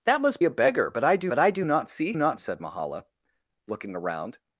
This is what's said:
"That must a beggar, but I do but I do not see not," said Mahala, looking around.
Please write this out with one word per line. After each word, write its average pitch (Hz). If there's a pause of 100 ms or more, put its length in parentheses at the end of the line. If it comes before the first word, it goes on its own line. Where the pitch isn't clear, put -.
"That 269
must 277
a 165
beggar, 120
but 117
I 175
do 180
but 147
I 180
do 190
not 147
see 170
not," 143
said 85
Mahala, 80 (640)
looking 101
around. 85 (200)